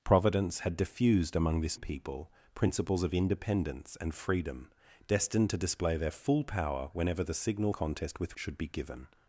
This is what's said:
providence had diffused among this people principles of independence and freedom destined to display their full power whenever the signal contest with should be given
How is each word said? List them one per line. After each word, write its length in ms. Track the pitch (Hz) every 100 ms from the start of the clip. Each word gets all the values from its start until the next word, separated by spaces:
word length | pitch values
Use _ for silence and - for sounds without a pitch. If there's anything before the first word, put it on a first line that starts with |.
providence 560 | - 95 104 98 95 -
had 160 | 95
diffused 600 | 85 95 - 120 101 78
among 260 | 85 80 80
this 180 | 80
people 560 | - - 71 - 67 - _ _
principles 500 | - 101 - 85 92
of 120 | 90
independence 800 | 90 92 95 - 101 76 67 - -
and 140 | 82
freedom 580 | - - 92 76 65 65 _ - - -
destined 420 | 101 - 110 107
to 80 | 87
display 400 | 90 - 85 82
their 140 | 78
full 340 | - - 147
power 460 | 143 101 76 67 69
whenever 300 | 87 87 87
the 100 | 90
signal 400 | - - 101 104
contest 500 | - 80 76 78 -
with 160 | 87
should 240 | - - 71
be 100 | 78
given 400 | - 71 64 65 _